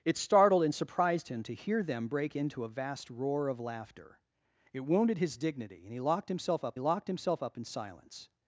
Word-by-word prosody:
It 165 - +1
startled 195 -3 +7
and 150 -1 +3
surprised 170 +1 0
him 120 -3 -6
to 120 - -8
hear 215 - -1
them 115 - -3
break 145 +2 -3
into 145 -3 -3
a 115 - -6
vast 135 +5 -7
roar 140 +3 -2
of 130 -3 -4
laughter. 115 -2 -11 0.5
It 130 - -6
wounded 205 +11 +3
his 170 -9 -1
dignity, 120 - -5
and 105 +5 -14
he 125 - -7
locked 160 +10 0
himself 175 -2 -1
up 130 - -6
locked 165 +9 0
himself 180 -2 -2
up - - -6
in 120 - -8
silence. - - -11
145 Hz, 205 wpm, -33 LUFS, 120-175 Hz, 0.5 s, startled